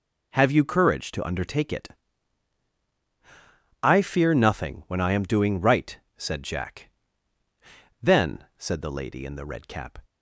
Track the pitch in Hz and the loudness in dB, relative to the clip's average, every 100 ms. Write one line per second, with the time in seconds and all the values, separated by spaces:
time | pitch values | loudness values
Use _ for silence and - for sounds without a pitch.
0 | _ _ _ - 135 151 143 180 175 69 | _ _ _ 2 4 4 2 2 2 2
1 | - - - 90 90 147 151 - - _ | -6 -8 -4 -4 -4 -4 -4 -8 -10 _
2 | _ _ _ _ _ _ _ _ _ _ | _ _ _ _ _ _ _ _ _ _
3 | _ _ _ - _ _ _ _ 127 180 | _ _ _ -20 _ _ _ _ 4 4
4 | 190 180 165 156 110 104 76 - - 92 | 2 0 4 6 4 2 -8 -10 -6 -2
5 | 90 101 95 107 101 98 104 117 - - | 0 0 2 2 2 2 2 2 -2 -20
6 | _ _ - 76 67 76 58 - - _ | _ _ -8 -8 -6 -8 -10 -14 -20 _
7 | _ _ _ _ _ _ _ - _ _ | _ _ _ _ _ _ _ -20 _ _
8 | - 180 82 55 - _ - 85 78 69 | 2 4 2 -4 -16 _ -8 -6 -6 -8
9 | 65 65 67 71 73 60 - - 62 - | -10 -10 -12 -10 -10 -12 -12 -14 -14 -16
10 | _ _ | _ _